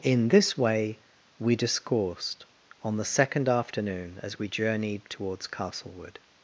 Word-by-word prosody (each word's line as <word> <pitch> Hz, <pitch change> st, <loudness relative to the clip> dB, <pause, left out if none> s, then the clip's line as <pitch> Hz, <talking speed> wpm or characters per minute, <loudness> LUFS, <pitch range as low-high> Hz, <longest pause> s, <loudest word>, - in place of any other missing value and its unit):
In 120 Hz, -3 st, +4 dB
this 200 Hz, -, +7 dB
way 110 Hz, -3 st, +1 dB, 0.4 s
we 120 Hz, +1 st, +3 dB
discoursed 115 Hz, -5 st, -1 dB, 0.4 s
on 110 Hz, -1 st, -3 dB
the 110 Hz, -, -3 dB
second 140 Hz, 0 st, +3 dB
afternoon 100 Hz, -7 st, -1 dB
as 100 Hz, +2 st, -8 dB
we 105 Hz, -, -3 dB
journeyed 110 Hz, 0 st, -1 dB
towards 95 Hz, -2 st, -6 dB
Castlewood. -, -, -9 dB
110 Hz, 130 wpm, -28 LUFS, 100-120 Hz, 0.4 s, this